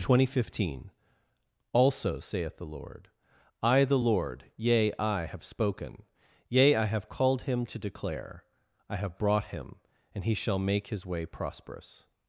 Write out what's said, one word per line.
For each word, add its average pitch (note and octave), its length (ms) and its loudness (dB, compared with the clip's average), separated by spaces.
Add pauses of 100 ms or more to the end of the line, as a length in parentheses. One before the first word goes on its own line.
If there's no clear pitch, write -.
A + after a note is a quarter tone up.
Twenty C3 240 6
fifteen F#2+ 640 -4 (840)
Also, A#2+ 460 2
saith E2+ 380 -4
the E2+ 80 -8
Lord; D2+ 460 -12 (500)
I C3 240 6
the C3+ 140 2
Lord, F2+ 580 0
yea, A2 420 2
I G2 280 0
have E2 180 -10
spoken; G2 600 -4 (440)
yea, C3 260 6
I A2 120 2
have G#2 240 -2
called C3 320 2
him B2 240 -2
to - 120 -10
declare, E2 680 -6 (420)
I G#2+ 80 -4
have F#2 220 -4
brought G#2 340 0
him, D2 240 -10 (380)
and F#2 100 -6
he A2 100 2
shall G2+ 240 0
make G2 280 0
his G2 200 -6
way E2+ 200 -4
prosperous. - 800 -10 (220)